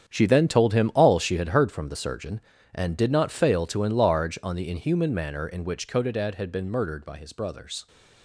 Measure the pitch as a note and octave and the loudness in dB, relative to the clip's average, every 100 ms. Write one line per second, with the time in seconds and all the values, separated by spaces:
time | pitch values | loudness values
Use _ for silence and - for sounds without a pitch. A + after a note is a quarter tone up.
0 | _ - G#2 C3 D#3+ A#2+ A2+ A2 A2 - | _ 2 6 6 6 4 4 4 2 6
1 | D3+ F2+ - E2+ E2 A2 C3+ - D2 C2+ | 6 6 0 -2 0 2 2 -2 -8 -6
2 | - A#1+ D2 A2 _ _ _ - F2+ E2 | -8 -8 -10 -10 _ _ _ -6 -4 0
3 | A#2 D3+ D#3+ - D#3 A2 E2+ G2+ G#2 A2+ | 0 2 -2 0 2 2 0 -2 0 4
4 | G#2+ D#2+ E2 - F#2+ F2 E2+ F2 D3 F3 | 4 4 0 -6 -6 -4 -4 -4 -2 0
5 | D#3+ G2 D2+ D2 D#2+ F2+ E2+ E2 - B2+ | 0 -2 -4 -6 -6 -6 -6 -6 -4 -2
6 | B2 A2 G#2 G2+ F#2+ F#2 F#2+ B2 F#2 D2+ | -2 -4 -4 -6 -6 -6 -4 -4 -4 -6
7 | D2 C#2+ D#2 - G2+ - - - - _ | -12 -16 -16 -8 -8 -8 -12 -14 -14 _
8 | _ _ | _ _